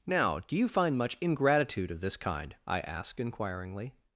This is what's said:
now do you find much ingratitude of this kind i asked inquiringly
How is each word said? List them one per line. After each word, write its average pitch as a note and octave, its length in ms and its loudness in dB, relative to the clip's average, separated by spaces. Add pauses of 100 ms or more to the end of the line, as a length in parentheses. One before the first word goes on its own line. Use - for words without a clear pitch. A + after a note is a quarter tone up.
now A#2+ 340 2
do - 160 -4
you A#3 120 4
find E3+ 320 2
much A#2+ 220 0
ingratitude C#3+ 720 2
of E2 80 -6
this F#2+ 160 -2
kind D2+ 400 -4 (100)
i F2+ 140 0
asked D#2+ 400 -8
inquiringly G2+ 800 -6 (180)